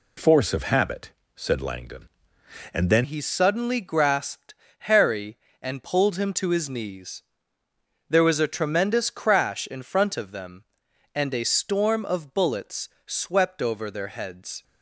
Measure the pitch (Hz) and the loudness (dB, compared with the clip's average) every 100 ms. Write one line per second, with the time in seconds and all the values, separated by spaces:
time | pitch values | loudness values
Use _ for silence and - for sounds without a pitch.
0 | _ - - 160 - - - 135 - - | _ 0 6 6 4 -2 0 0 0 -6
1 | - _ _ - - 71 67 60 60 65 | -12 _ _ -12 -2 -2 -2 -8 -12 -16
2 | - _ _ _ _ - - - 90 110 | -18 _ _ _ _ -18 -8 -2 4 4
3 | 127 151 - - 190 208 240 247 180 160 | 2 -6 -6 2 2 2 -2 -4 -2 2
4 | 147 139 - - - - _ _ - 214 | 2 2 -4 -14 -20 -20 _ _ 2 4
5 | 156 107 104 - _ _ 127 135 - 180 | 4 0 -6 -14 _ _ -8 -8 0 2
6 | 208 180 202 185 180 175 143 127 107 95 | 4 2 -2 -2 0 -2 -2 -6 -6 -10
7 | 92 - _ _ _ _ _ _ _ _ | -14 -16 _ _ _ _ _ _ _ _
8 | _ 156 165 151 151 - 151 160 196 233 | _ 4 6 4 0 0 0 2 2 0
9 | 226 - 220 190 117 98 - 131 127 190 | -2 -2 2 4 2 -4 -8 -10 -2 0
10 | 202 160 98 98 92 92 _ _ _ _ | 0 -2 -8 -10 -12 -16 _ _ _ _
11 | _ 147 143 123 117 - - 202 214 220 | _ -4 -2 -2 -2 -2 -2 0 2 0
12 | 214 175 147 - 175 107 - - - _ | -2 -4 -2 0 0 0 -6 -12 -12 _
13 | - - - 185 185 - 120 107 107 101 | -10 -10 0 0 0 0 -4 -2 -6 -6
14 | 98 113 98 90 - - _ _ | -8 -8 -10 -10 -14 -16 _ _